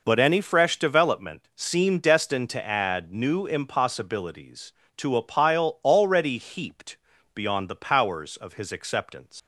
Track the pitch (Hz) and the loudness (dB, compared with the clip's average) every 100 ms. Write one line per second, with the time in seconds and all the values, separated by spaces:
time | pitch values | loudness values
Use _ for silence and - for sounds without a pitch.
0 | - 113 139 185 - 170 170 - 156 151 | 2 4 4 2 2 2 2 2 2 4
1 | 165 92 92 76 _ - - 170 190 180 | 4 0 -6 -16 _ -12 -4 0 2 2
2 | 160 156 - 135 120 123 104 104 98 92 | 4 4 2 -4 -4 -8 -4 -2 0 -2
3 | 85 101 127 180 196 151 135 143 127 - | -6 -4 -2 -2 -2 -6 -2 -2 -2 -2
4 | 98 107 87 78 65 60 - _ _ - | -6 -6 -6 -12 -20 -20 -20 _ _ -8
5 | 143 120 - - 151 165 165 - 135 180 | -2 -2 0 2 2 2 -2 0 4 4
6 | 202 180 151 120 - - 120 - - - | 6 2 0 -6 -10 -10 -10 -12 -20 -20
7 | _ _ _ - 104 98 92 98 - 139 | _ _ _ -8 -4 -2 -4 -10 0 2
8 | 110 82 73 - 110 - 104 95 - 113 | 2 -4 -10 -14 -16 -12 -10 -10 -4 -6
9 | - 67 62 - | -6 -20 -18 -20